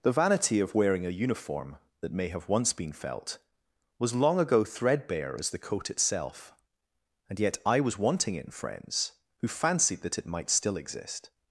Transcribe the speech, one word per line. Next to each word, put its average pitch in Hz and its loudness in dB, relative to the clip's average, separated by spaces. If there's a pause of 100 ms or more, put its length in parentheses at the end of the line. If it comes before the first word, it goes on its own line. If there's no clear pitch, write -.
The 131 6
vanity 165 4
of 95 2
wearing 98 4
a 90 0
uniform, 87 -4 (240)
that - -4
may 90 -2
have 85 -8
once 113 4
been 80 -6
felt, - -8 (640)
was 120 0
long 151 4
ago 131 6
threadbare 107 -2
as - -4
the - -8
coat - -4
itself; - -4 (760)
and 95 -6
yet 104 2
I 117 4
was 123 0
wanting 117 0
in 73 -10
friends, - -6 (240)
who 120 -4
fancied - 0
that - -4
it - -8
might 85 -6
still 101 0
exist! - -10 (180)